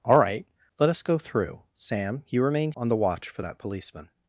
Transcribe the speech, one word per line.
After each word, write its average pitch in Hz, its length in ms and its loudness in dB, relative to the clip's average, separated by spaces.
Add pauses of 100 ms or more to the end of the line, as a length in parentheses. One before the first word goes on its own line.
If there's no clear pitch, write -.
"All 120 140 8
right; 104 280 2 (340)
let 147 100 6
us 165 140 -2
go 170 140 0
through. - 460 -4 (120)
Sam, 104 520 -4
you 123 160 0
remain 151 340 0
on 120 120 -4
the 117 80 2
watch 92 320 -2
for - 140 -10
that 90 180 -10
policeman." 90 500 -10 (200)